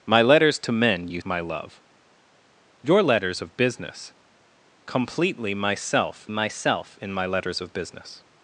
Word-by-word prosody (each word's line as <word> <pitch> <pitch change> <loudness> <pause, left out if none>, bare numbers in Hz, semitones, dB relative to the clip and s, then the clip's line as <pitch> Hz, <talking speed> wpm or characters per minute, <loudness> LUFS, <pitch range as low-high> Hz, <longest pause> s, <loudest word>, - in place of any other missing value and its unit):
"My 115 +2 +6
letters 150 +4 +7
to - - -5
men, 110 -7 +2
you 85 0 -7
my 90 -2 -3
love?" 85 -1 -9 1.0
"Your 180 - +5
letters 105 - +1
of 85 - -14
business." 125 -1 -3 0.7
"Completely 125 - -2
myself 100 0 -1
myself 105 -1 -2
in 100 - -8
my 95 -1 -3
letters 90 -1 -3
of - - -11
business?" - - -11
105 Hz, 135 wpm, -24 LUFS, 95-125 Hz, 1.0 s, letters